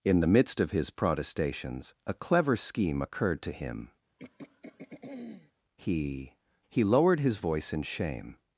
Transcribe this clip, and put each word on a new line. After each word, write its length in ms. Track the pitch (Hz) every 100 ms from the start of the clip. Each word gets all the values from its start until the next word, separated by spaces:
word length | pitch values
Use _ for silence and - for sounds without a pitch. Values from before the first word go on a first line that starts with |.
In 180 | 98 92
the 100 | 82
midst 320 | 110 - -
of 80 | 85
his 200 | 90 71
protestations 1000 | - 95 73 71 - 73 71 67 64 - _ -
a 80 |
clever 420 | - - 175 143 117
scheme 460 | - - 90 71
occurred 420 | 69 - 104 78
to 80 | 87
him. 400 | 71 65 57 58 _ _ _ - _ - _ - _ - - 254 262 233 202 160 _ _
He 600 | _ - 82 71 67 67 _ _ _ _
He 140 | 127
lowered 380 | 101 123 175 165
his 160 | 139 104
voice 360 | 82 78 -
in 120 | 80
shame. 540 | 71 - 87 60 53 - _